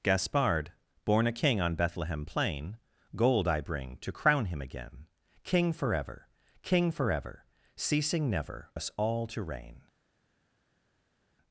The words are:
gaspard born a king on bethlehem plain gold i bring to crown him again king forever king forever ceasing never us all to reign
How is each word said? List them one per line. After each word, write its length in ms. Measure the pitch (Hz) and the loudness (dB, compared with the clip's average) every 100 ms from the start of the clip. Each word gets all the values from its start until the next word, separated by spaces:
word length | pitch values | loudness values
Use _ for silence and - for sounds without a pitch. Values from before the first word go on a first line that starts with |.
gaspard 680 | 101 95 - 143 123 80 78 _ _ _ | 2 0 2 0 2 0 -2 _ _ _
born 220 | - 107 117 | 2 4 2
a 40 | |
king 300 | 120 151 107 | 2 0 2
on 140 | 87 | 0
bethlehem 500 | 82 85 - 82 78 | 2 0 -2 -4 -4
plain 520 | 73 151 123 71 78 113 _ _ _ | -4 -2 -2 -2 -8 -12 _ _ _
gold 320 | - 123 120 85 | 2 4 4 4
i 140 | 78 | 0
bring 360 | 71 73 65 65 | 0 -6 -6 -8
to 140 | - | -10
crown 340 | - 151 147 | 2 2 4
him 140 | 101 82 | 0 -4
again 460 | 65 67 58 65 - _ _ _ | -6 -8 -12 -14 -20 _ _ _
king 280 | - 180 175 | 0 2 2
forever 560 | 160 127 80 67 57 - _ _ _ | 0 0 0 -2 -12 -18 _ _ _
king 280 | - 180 175 | 2 4 4
forever 560 | - 123 76 67 - _ _ _ | 0 0 0 -4 -14 _ _ _
ceasing 540 | - - 147 147 165 143 | -6 0 0 2 0 2
never 420 | 87 73 57 - | 0 -2 -10 -10
us 160 | - - | -8 -8
all 320 | - 107 117 117 | -2 0 0 -4
to 160 | - | -6
reign 380 | 85 64 57 57 _ _ _ _ _ _ _ _ _ _ _ _ _ _ _ _ _ | -6 -6 -10 -18 _ _ _ _ _ _ _ _ _ _ _ _ _ _ _ _ _